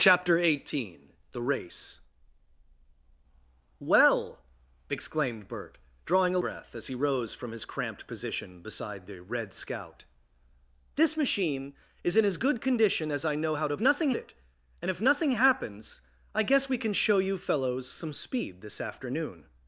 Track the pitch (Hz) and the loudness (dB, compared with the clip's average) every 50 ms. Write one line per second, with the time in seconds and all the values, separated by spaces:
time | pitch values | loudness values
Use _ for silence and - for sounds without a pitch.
0 | - 190 180 175 - 180 170 170 175 170 151 139 - - - 143 117 95 82 - | 8 6 6 4 4 2 2 4 4 2 0 0 -2 -4 -4 -4 -4 -6 -10 -18
1 | - - - _ _ _ - 123 120 127 139 117 95 87 - - - - - - | -20 -20 -20 _ _ _ -8 -4 -2 0 0 -2 -2 -6 -6 -6 -6 -6 -8 -12
2 | - - _ _ - - _ _ _ _ - _ - _ - _ _ _ - _ | -18 -20 _ _ -20 -20 _ _ _ _ -20 _ -20 _ -20 _ _ _ -20 _
3 | _ _ - _ _ _ _ - _ _ _ _ _ _ _ _ 143 147 190 240 | _ _ -20 _ _ _ _ -20 _ _ _ _ _ _ _ _ 0 2 4 6
4 | 285 294 202 127 104 90 92 - _ _ - _ _ _ _ _ _ - 143 131 | 6 6 4 2 -2 -6 -12 -18 _ _ -20 _ _ _ _ _ _ -8 -4 -2
5 | - - - 156 147 127 117 107 104 - 120 107 90 80 - - - - - _ | -2 -2 0 0 0 0 -2 -8 -10 -8 -8 -8 -8 -10 -14 -20 -20 -20 -20 _
6 | _ - 175 190 185 180 185 185 - 110 95 85 - - - 117 - - 131 120 | _ 2 2 4 4 2 0 0 0 -2 -6 -8 -14 -10 -8 -8 -6 -6 -2 0
7 | 139 143 139 127 117 107 - - 131 117 113 113 - - - 139 123 113 104 - | 0 0 2 0 -2 -4 -6 -8 -8 -8 -6 -6 -8 -6 -4 -6 -6 -6 -6 -10
8 | - - 117 104 110 117 - - 107 92 90 87 85 107 - - 123 107 104 98 | -10 -10 -8 -6 -4 -4 -4 -6 -6 -8 -14 -12 -8 -6 -4 -4 -4 -6 -8 -10
9 | 92 101 98 90 90 95 117 120 110 101 - - - - 127 110 92 82 - - | -10 -12 -12 -12 -8 -6 -6 -6 -4 -4 -6 -6 -4 -4 -6 -8 -8 -12 -16 -20
10 | - _ _ _ _ _ _ _ _ _ _ _ _ _ _ _ _ _ _ - | -20 _ _ _ _ _ _ _ _ _ _ _ _ _ _ _ _ _ _ 2
11 | 320 311 - 311 294 - - 208 190 156 139 135 139 143 139 _ _ _ _ _ | 2 2 4 0 0 2 2 2 0 0 -2 -4 -6 -10 -12 _ _ _ _ _
12 | - 175 165 220 214 202 175 147 - 277 277 226 - 262 254 214 220 190 - - | -2 2 6 6 6 6 4 4 2 2 2 2 2 0 4 4 4 4 4 0
13 | 160 151 147 139 160 156 147 151 156 160 156 147 156 143 147 139 214 262 294 - | 0 0 0 0 0 0 0 0 0 0 0 0 0 -2 0 2 4 2 4 4
14 | 320 277 170 120 - - - _ _ _ _ _ _ _ - - - 185 180 151 | 2 0 0 0 -4 -8 -20 _ _ _ _ _ _ _ -14 -6 -4 -4 -2 0
15 | 208 254 277 - 320 285 247 196 240 262 254 - 135 107 101 104 110 - - - | 2 2 2 2 2 0 2 4 4 4 4 2 -4 -8 -8 -10 -12 -12 -12 -14
16 | _ _ _ _ _ _ - 208 214 185 269 269 262 - 269 - - 220 202 - | _ _ _ _ _ _ -4 -4 2 4 2 2 4 0 -2 -2 0 0 2 2
17 | - - 208 196 190 190 196 - - - 165 139 131 127 123 131 123 - - - | 2 4 2 2 2 0 -4 -4 0 0 0 0 2 0 -2 -2 -4 -4 -6 -4
18 | 170 156 147 - - - - 247 170 104 90 92 101 107 - - 123 110 - - | -4 -4 -4 -4 -4 -2 -2 -2 -2 -4 -8 -12 -8 -6 -6 -4 -4 -6 -8 -8
19 | - 123 131 160 160 120 90 80 73 - _ _ _ | -6 -4 -4 -4 -4 -6 -8 -14 -20 -20 _ _ _